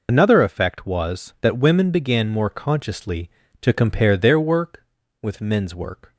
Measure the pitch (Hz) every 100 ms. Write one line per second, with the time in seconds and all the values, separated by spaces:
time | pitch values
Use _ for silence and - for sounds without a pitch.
0 | - 123 202 220 107 - 90 - 98 90
1 | 82 90 - _ 113 123 147 175 190 170
2 | 127 120 107 110 107 - - 151 - -
3 | 101 85 85 _ _ _ - - 113 -
4 | 107 98 113 156 156 165 170 - _ _
5 | _ _ 107 - 104 107 92 85 87 95
6 | -